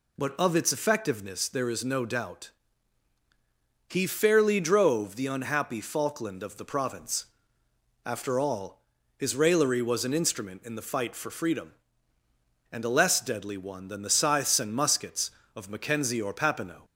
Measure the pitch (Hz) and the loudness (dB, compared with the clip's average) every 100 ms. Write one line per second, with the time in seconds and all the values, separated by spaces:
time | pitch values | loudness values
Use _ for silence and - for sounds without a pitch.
0 | _ - 139 - 180 165 135 135 - 214 | _ -4 -4 2 2 4 2 0 2 2
1 | 185 107 98 92 - 131 123 110 123 135 | 2 -4 -6 -6 -4 -2 -2 -2 -2 -2
2 | 117 120 98 90 - _ _ _ _ _ | -2 -4 -4 -12 -20 _ _ _ _ _
3 | _ _ _ _ _ _ _ _ _ 180 | _ _ _ _ _ _ _ _ _ -2
4 | 185 - 214 214 214 208 156 208 180 117 | -2 2 6 6 6 4 4 6 6 4
5 | 104 101 135 135 120 147 139 113 - 156 | -2 -4 -4 -2 0 0 0 -6 -4 0
6 | 147 - 107 92 98 - 104 139 127 92 | 0 -2 -8 -8 -10 -10 -6 -2 -2 -6
7 | - - - _ _ _ _ _ _ _ | -6 -6 -6 _ _ _ _ _ _ _
8 | - 120 - 127 143 110 92 - _ _ | -8 -6 -2 0 0 -2 -6 -14 _ _
9 | _ _ 131 120 160 175 135 123 120 120 | _ _ -4 2 4 6 4 2 2 0
10 | 127 151 - - 101 92 117 110 - 139 | 0 0 0 -2 -8 -12 -12 -10 -4 -4
11 | 117 - 113 - 165 131 82 _ _ _ | -4 -6 -12 -4 -2 -2 -6 _ _ _
12 | _ _ _ _ _ _ _ 120 117 131 | _ _ _ _ _ _ _ -6 0 4
13 | 180 - - 110 104 98 95 92 95 101 | 4 4 0 -6 -6 -8 -8 -12 -10 -8
14 | 101 - 156 147 131 - 107 113 143 - | 0 2 4 2 2 0 0 0 2 0
15 | 92 - - _ _ 117 95 104 - 147 | -2 -6 -6 _ _ -16 -12 -10 -2 0
16 | 131 120 101 95 151 139 95 82 - | 0 -2 -4 0 0 0 -8 -12 -20